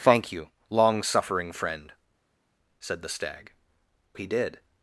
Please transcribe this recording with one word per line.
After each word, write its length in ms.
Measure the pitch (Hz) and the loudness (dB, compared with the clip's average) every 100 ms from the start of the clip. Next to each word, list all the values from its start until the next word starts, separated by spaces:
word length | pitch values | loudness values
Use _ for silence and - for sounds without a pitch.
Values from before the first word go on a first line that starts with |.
"Thank 280 | 131 120 - | 8 6 2
you, 180 | 87 78 _ _ | -12 -14 _ _
long 320 | 110 110 107 | 4 4 4
suffering 480 | - 110 - 95 87 | 0 0 0 -4 -4
friend!" 400 | 85 85 80 76 _ _ _ _ _ _ _ _ _ | -6 -6 -6 -12 _ _ _ _ _ _ _ _ _
said 240 | - 85 | -8 -8
the 60 | 82 | -8
Stag; 420 | - 78 76 - _ _ _ _ _ _ | -8 -8 -8 -20 _ _ _ _ _ _
he 100 | - | -12
did. 340 | 95 110 107 - _ _ | -4 -2 -2 -6 _ _